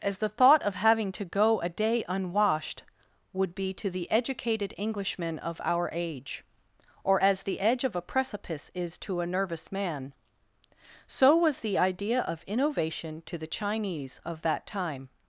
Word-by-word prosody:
As 200 -1 -1
the 215 +1 0
thought 260 +8 +7
of 205 -2 -1
having 220 0 +4
to 200 +2 -5
go 210 +4 +3
a 170 - -1
day 220 +5 +1
unwashed 185 -3 0 0.5
would 190 -2 -1
be 190 0 -3
to 200 +1 -3
the 180 -1 -5
educated 225 -3 0
Englishman 195 -6 -3
of 170 0 -6
our 175 0 0
age, 160 -6 -5 0.6
or 195 0 +4
as 195 0 +3
the 195 - -3
edge 240 +6 +2
of 240 -8 0
a 175 - -1
precipice 205 - -3
is 175 -1 -4
to 185 -4 -3
a 175 - -1
nervous 180 -2 -3
man, 155 -9 -4 0.9
so 275 +4 +6
was 325 -4 +3
the 215 -4 -1
idea 200 +7 +2
of 165 - -5
innovation 165 - -1
to 170 - -5
the 160 0 -8
Chinese 195 -8 -3
of 165 -1 -6
that 160 -1 -1
time. 155 -10 -4
195 Hz, 170 wpm, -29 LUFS, 170-215 Hz, 0.9 s, thought